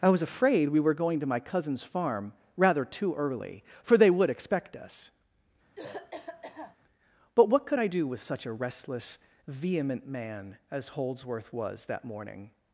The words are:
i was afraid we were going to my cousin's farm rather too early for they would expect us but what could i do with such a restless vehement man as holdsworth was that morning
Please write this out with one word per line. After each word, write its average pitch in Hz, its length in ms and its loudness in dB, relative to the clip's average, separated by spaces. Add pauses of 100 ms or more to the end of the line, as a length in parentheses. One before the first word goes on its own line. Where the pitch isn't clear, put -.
i 185 80 6
was 185 120 4
afraid 165 480 2
we 151 100 4
were 156 140 4
going 165 260 0
to 147 60 -4
my 123 140 0
cousin's 147 440 -4
farm 110 500 -4 (240)
rather 175 280 6
too 180 300 -4
early 104 480 -4 (200)
for 233 140 8
they 202 120 10
would 180 200 4
expect - 460 -4
us - 360 -18 (2250)
but 226 140 8
what 277 180 2
could 277 140 0
i 226 100 0
do 175 220 0
with 123 120 -4
such - 260 -8
a 120 60 -6
restless 123 680 -8 (280)
vehement 139 600 -4
man 110 500 -10 (140)
as 139 180 -8
holdsworth 127 640 -8
was 101 340 -6
that - 180 -6
morning 104 460 -12 (240)